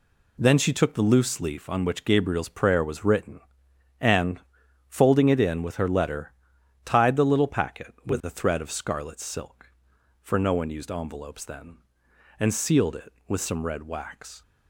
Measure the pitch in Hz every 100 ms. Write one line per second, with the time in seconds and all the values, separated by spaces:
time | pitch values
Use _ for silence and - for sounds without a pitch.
0 | _ _ _ - 123 143 - - 156 -
1 | 107 127 120 - 82 73 - 92 90 -
2 | - 104 92 85 82 - 104 87 78 78
3 | 101 104 - - _ _ _ _ _ _
4 | 120 98 87 90 _ _ _ _ _ -
5 | 135 139 139 135 92 85 85 - 95 92
6 | 78 73 76 _ _ _ _ _ - 120
7 | 120 135 139 139 143 - 69 - - _
8 | - 95 87 - 101 82 80 - - 76
9 | 76 - - - - _ - _ _ _
10 | _ _ - 98 98 87 80 76 76 85
11 | 80 73 71 71 - 69 82 82 _ _
12 | _ _ _ _ 107 107 - 151 87 -
13 | - _ _ 98 - 82 80 76 78 80
14 | 64 - - - _ _